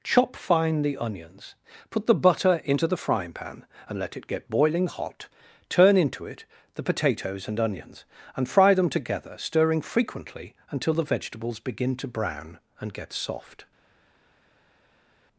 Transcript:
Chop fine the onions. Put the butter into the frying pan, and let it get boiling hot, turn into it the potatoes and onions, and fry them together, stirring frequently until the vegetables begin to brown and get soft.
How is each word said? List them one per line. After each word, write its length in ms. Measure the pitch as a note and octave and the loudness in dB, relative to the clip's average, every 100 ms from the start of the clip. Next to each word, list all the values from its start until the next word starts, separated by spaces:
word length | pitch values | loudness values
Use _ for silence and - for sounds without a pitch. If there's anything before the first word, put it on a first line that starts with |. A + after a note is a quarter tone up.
Chop 320 | - - B3+ | 4 4 4
fine 460 | - - E3 D#3+ D#3 | -6 0 2 2 0
the 160 | D3 C#3 | -2 -2
onions. 560 | A#2 F#2+ E2 F2+ - - _ - - | -4 -6 -10 -18 -20 -20 _ -20 -6
Put 160 | A3 A3+ | -4 2
the 80 | |
butter 400 | F3 F3+ - F#3+ F3 | 4 4 4 2 2
into 240 | - C#3 E3 | 0 0 0
the 100 | F3 | -2
frying 360 | - A2 F2 | 0 -2 -2
pan, 340 | D#2+ F2 - - - - | -8 -12 -12 -18 -20 -8
and 120 | G2+ | -6
let 180 | F#2 - | -6 -8
it 80 | |
get 240 | - F#2+ - | -8 -8 -2
boiling 380 | A2 D3+ E3 F3+ | 0 2 2 -2
hot, 400 | - E2 - - _ - _ _ | -4 -8 -8 -20 _ -20 _ _
turn 260 | - F#3+ | 6 8
into 300 | G3 D3 - | 8 4 0
it 200 | F2 C3 - _ _ | -10 -12 -18 _ _
the 100 | - | -6
potatoes 640 | C3 E3+ C#3+ A2 G2 G2 - | -4 0 0 0 -4 -6 -6
and 120 | G#2+ | -2
onions, 440 | A2+ F#2+ - - _ - - | -2 -2 -10 -20 _ -20 -12
and 140 | - B2+ | -6 2
fry 240 | - F#3+ | 6 6
them 160 | F#3 F3+ | 6 2
together, 480 | D#3+ A#2+ B2+ - - | -2 -4 -6 -6 -12
stirring 440 | - D#3+ D#3+ D#3+ | -2 2 2 0
frequently 760 | - - B3 - D#2+ - F2 _ _ | 0 -2 -2 -4 -12 -12 -14 _ _
until 240 | C#3 D#3+ | -4 0
the 80 | D#3 | 0
vegetables 560 | D3 A#2 - A2+ A#2 A2+ | 0 -2 -4 -8 -8 -6
begin 360 | - G#2 B2+ B2+ | -8 -4 -4 -2
to 100 | B2+ | -6
brown 500 | A2+ G2 D2+ D#2 F2 _ _ | -4 -4 -6 -12 -18 _ _
and 140 | G#2+ | -10
get 180 | - D#2 | -10 -10
soft. 540 | - - - - - - _ _ _ _ _ _ _ _ _ _ _ _ _ _ _ _ | -8 -8 -8 -12 -20 -20 _ _ _ _ _ _ _ _ _ _ _ _ _ _ _ _